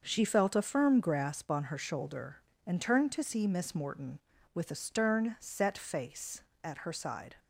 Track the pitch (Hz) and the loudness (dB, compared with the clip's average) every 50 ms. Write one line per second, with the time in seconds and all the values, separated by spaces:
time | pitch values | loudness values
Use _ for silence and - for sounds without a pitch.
0 | - - - 226 220 - - 214 190 196 - 208 208 - - 277 285 285 269 240 | -6 -2 2 2 2 6 6 6 6 6 4 2 0 2 2 4 6 6 6 6
1 | 180 175 151 143 139 143 143 - - - 156 143 143 127 151 143 - - 165 139 | 6 4 2 2 0 -2 -4 -6 -4 -2 -2 -2 -2 -4 -6 -8 -4 -4 -4 -4
2 | 143 147 151 127 120 135 139 - _ _ _ _ _ - 175 175 - - 240 262 | -4 -6 -8 -10 -10 -10 -14 -18 _ _ _ _ _ -4 -2 -2 2 4 4 4
3 | 294 285 - - 294 - - 220 208 202 185 175 175 - - 165 143 139 - - | 4 2 0 -4 -4 -2 -2 0 0 0 0 0 -2 -4 -4 -4 -4 -4 -6 -8
4 | 139 127 135 143 _ _ _ _ _ _ _ 175 165 - 151 - - - _ 226 | -8 -10 -10 -12 _ _ _ _ _ _ _ -6 -4 -4 -6 -8 -10 -4 _ 2
5 | 220 220 220 220 226 233 220 - - - - - 202 202 - - - - - 151 | 2 4 4 2 0 -2 -4 -8 -14 -14 -2 0 0 0 0 -4 -10 -6 -6 -6
6 | 123 - - - - - - - _ _ _ _ - 160 143 - - 180 156 - | -6 -6 -10 -12 -12 -12 -12 -14 _ _ _ _ -10 -10 -10 -8 -8 -8 -8 -6
7 | - - 113 87 - - - - _ | -6 -6 -8 -8 -10 -14 -20 -20 _